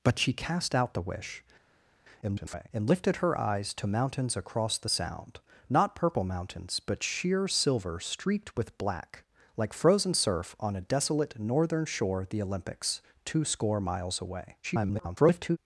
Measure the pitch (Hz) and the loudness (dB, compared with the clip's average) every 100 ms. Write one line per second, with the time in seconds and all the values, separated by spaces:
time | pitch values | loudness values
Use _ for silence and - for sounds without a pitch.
0 | 131 - - 127 - 175 - 131 123 - | 4 2 0 -2 -2 -2 2 2 2 0
1 | 95 90 - - _ - _ _ _ _ | -2 -6 -8 -14 _ -20 _ _ _ _
2 | - - 104 98 82 - - - 107 180 | -20 -6 -2 -2 -4 -10 -6 -2 2 4
3 | 202 180 175 - 110 101 101 - 101 107 | 2 2 0 2 0 0 -2 -4 0 0
4 | 135 - 127 101 - 117 110 - 107 - | 0 -2 -2 -4 -4 -2 0 -2 0 0
5 | 85 85 - - _ - - 135 196 - | 0 -6 -12 -18 _ -20 2 4 4 2
6 | 170 123 92 90 90 - 90 - - 101 | 0 2 0 -2 -6 -10 -6 -6 -4 -4
7 | - - 180 190 196 - 147 127 92 82 | -2 -2 0 0 0 2 2 2 -2 -6
8 | - - 190 208 - - 113 _ 98 87 | -8 -4 0 -2 -2 -4 -4 _ -2 -2
9 | - - _ _ - - 107 - 160 202 | -8 -18 _ _ -10 -2 -2 4 6 6
10 | 190 - - 85 - - 107 98 92 139 | 2 0 2 0 -4 -4 -4 -4 0 0
11 | - 151 147 - 107 135 165 160 156 - | 2 0 0 -2 0 2 2 0 -2 -2
12 | 98 95 92 107 95 95 - - - - | 0 0 -2 -4 -2 -4 -6 -6 -6 -6
13 | - _ - 160 151 - 110 104 92 92 | -10 _ -2 0 0 0 0 2 0 -2
14 | 90 - 92 90 - - - - 101 101 | -4 -4 -6 -8 -10 -12 -2 0 0 0
15 | 85 92 156 175 - 175 | -4 6 6 6 0 -2